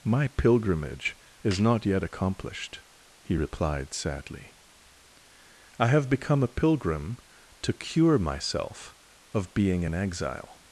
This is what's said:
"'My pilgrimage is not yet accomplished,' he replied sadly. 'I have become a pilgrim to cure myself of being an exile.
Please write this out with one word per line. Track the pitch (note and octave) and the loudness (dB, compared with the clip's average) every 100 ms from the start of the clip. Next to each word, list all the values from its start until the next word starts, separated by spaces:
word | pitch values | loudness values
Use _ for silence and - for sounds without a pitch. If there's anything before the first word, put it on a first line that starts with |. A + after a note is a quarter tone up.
"'My | - B2 C#3+ | 2 2 2
pilgrimage | - A#2+ A#2+ G#2 E2 C#2+ C2+ - - - - | 2 4 4 4 0 -2 -6 -8 -8 -20 -4
is | A2 F#2 | -2 4
not | A2 A#2 | 4 4
yet | G#2 F#2+ | 2 0
accomplished,' | F#2+ - F#2+ G2 - - - - - - - - | -2 -2 -2 -2 -10 -10 -12 -14 -20 -20 -20 -20
he | - | -4
replied | E2 D2 - D#2+ C#2+ C2+ | -2 -2 -2 -2 -2 -6
sadly. | - D#2+ C#2 - C#2+ - - - - - - - - - - - - - - | -6 -6 -6 -10 -16 -16 -20 -20 -20 -20 -20 -20 -20 -20 -20 -20 -20 -20 0
'I | A#2 | 4
have | D3+ C3+ | 4 4
become | C3+ - C#3+ | -2 2 2
a | B2+ | 2
pilgrim | - D#3+ D#3 F2 D#2 D#2 A#2+ - - - - | 2 2 2 0 -4 -6 -10 -14 -20 -20 -8
to | - | -6
cure | - - E3 E3 C#3 | -6 -4 2 4 4
myself | D#2+ C#2+ - - - - - - - - - | 0 -4 -4 -4 -6 -10 -20 -20 -20 -20 -6
of | A2 F2+ | -4 -2
being | - G2 F2+ | 2 2 2
an | E2+ | 0
exile. | E2+ G2+ F2+ C#2+ - - - - | -2 -4 -4 -6 -6 -14 -20 -20